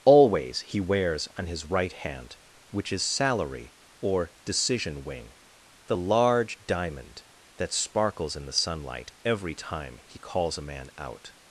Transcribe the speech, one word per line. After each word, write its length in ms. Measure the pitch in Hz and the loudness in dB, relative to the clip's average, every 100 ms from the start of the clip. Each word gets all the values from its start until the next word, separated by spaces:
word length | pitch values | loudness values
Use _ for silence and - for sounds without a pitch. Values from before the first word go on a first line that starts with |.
Always 580 | 131 143 131 90 64 - | 12 10 10 6 -2 -8
he 200 | - 107 | -4 -4
wears 460 | 92 98 90 76 - - | 0 2 2 -2 -6 -8
on 100 | 87 | -8
his 180 | 85 | -8
right 280 | 76 92 92 | -2 0 0
hand, 440 | - - 67 60 - - - - | -4 -10 -10 -14 -20 -20 -20 -8
which 200 | 101 - | -6 -4
is 120 | 95 | -4
salary 720 | - - 139 117 73 65 58 - - - | -2 0 0 0 -2 -6 -14 -20 -20 -6
or 300 | 104 92 85 - | 0 0 -2 -6
decision 580 | - - - 120 - 71 | -4 -2 0 -2 -4 -8
wing, 300 | 69 69 57 - - - - - - | -10 -12 -14 -20 -20 -20 -20 -20 -4
the 100 | 101 | -2
large 640 | 90 107 123 120 113 - | 2 4 4 2 0 -6
diamond 580 | - 90 87 69 58 - - - - - | -4 -2 -2 -8 -14 -20 -20 -20 -20 -6
that 140 | 90 | -4
sparkles 640 | - - 107 107 - 78 | -2 -2 0 0 0 -6
in 100 | 73 | -6
the 60 | 69 | -2
sunlight 600 | - - 82 67 62 - - | -2 0 -4 -8 -10 -14 -4
every 300 | 117 110 90 | 0 0 -2
time 460 | 76 - 82 67 62 | -8 -8 -8 -8 -14
he 120 | - - | -20 -20
calls 400 | - 92 85 80 | -4 0 0 -2
a 40 | |
man 280 | 73 71 65 - | -8 -12 -14 -12
out. 360 | 69 53 - - - | -12 -12 -18 -20 -20